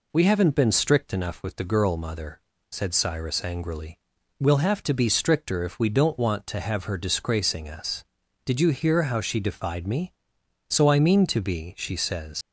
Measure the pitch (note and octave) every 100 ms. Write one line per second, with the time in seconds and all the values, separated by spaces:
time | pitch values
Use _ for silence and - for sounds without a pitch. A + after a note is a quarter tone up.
0 | _ D#3+ F3+ G3+ F3+ C#3+ A#2+ - - D3
1 | - F#2+ F2 - F#2+ - F2+ G#2+ G2+ E2
2 | D#2+ D#2+ D#2 - _ _ _ - F#2+ -
3 | F2+ E2 E2 - F2+ F2 E2+ D#2 D#2+ -
4 | _ _ _ _ C#3 C#3+ F3 G#3 - B2+
5 | A#2+ - - D#3 - F#2 F2+ - A2+ A2
6 | D#3+ - A#2 G#2 - G#2 F#2 G#2+ G2 F#2+
7 | F#2 - - A2 F#2+ E2 D2+ D#2 - -
8 | _ _ _ _ - B2+ E3 C#3 D#3+ E3
9 | D3 A#2 - A2+ F#2+ - F2+ F2 F2 C3
10 | F3+ _ _ _ _ _ _ - D3 D3
11 | D#3 G3 F#3+ A#2+ F#2+ E2 E2+ - - F#2
12 | - F2 D#2 D2+ -